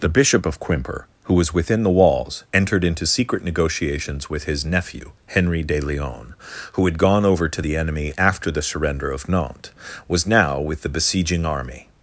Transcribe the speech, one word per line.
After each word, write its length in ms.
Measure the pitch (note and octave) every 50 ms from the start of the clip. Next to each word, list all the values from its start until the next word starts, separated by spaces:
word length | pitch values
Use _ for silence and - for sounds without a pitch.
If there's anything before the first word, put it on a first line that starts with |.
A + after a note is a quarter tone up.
The 80 | - F2
Bishop 380 | E2 C3 C#3 - - G2+ F2
of 120 | - - -
Quimper 480 | - - E2+ C#2 B1 - - - - _ _ _ _
who 100 | - F#2
was 180 | F2 E2+ D#2+ E2
within 300 | F2+ E2 - A2+ A2 A2
the 60 | F#2+
walls, 560 | F2+ F#2 F#2 E2 C2+ B1+ B1 - - - - _
entered 320 | - F#2+ F#2+ F#2 G#2+ F#2 F2
into 220 | F2 E2 - F2
secret 380 | - - - B2 - - - -
negotiations 840 | F2 D#2+ - E2 D#2+ - - E2+ C#2+ C#2+ D2 - - C#2+ C#2 C#2
with 180 | - D2+ D2 -
his 200 | - D2+ C#2+ C#2+
nephew, 460 | D#2 F2 F2+ F2 - - - - - - _ _
Henry 340 | - - G2 F2+ F2 E2+ E2
de 180 | D#2 D2 D2+ D2
Leon, 540 | C#2+ D2 D2 C#2+ C#2+ C2 A#1+ A1+ A#1 A#1+ - _ - - - - - - -
who 100 | - F#2
had 120 | F2+ D#2+
gone 280 | D#2+ F#2+ F#2+ G2+ G#2 G#2
over 220 | G2 F#2+ D#2+ E2+
to 140 | D#2+ - -
the 160 | D#2 D2+ D2+
enemy 380 | D#2+ D#2+ D#2+ D2+ D2+ D2+ D2 -
after 320 | - F#2 G2 F#2+ - - -
the 120 | D2 D2+
surrender 500 | C#2+ - - D2+ D2+ D2 C#2+ C#2 C#2+ C#2+
of 160 | C2+ C2+ -
Nantes, 440 | - F#2 F2+ D2+ A#1 - - - - _ - - - - - -
was 180 | - F2 E2+ E2
now 360 | F#2+ A2 A2+ F2+ C#2+ C#2 C#2
with 200 | D2 D2+ D2+ -
the 80 | - -
besieging 560 | C#2 E2 - - - F#2 F2 E2 F2+ E2+ E2
army. 440 | D#2+ D2+ C#2 B1+ B1+ C2 - - _ _ _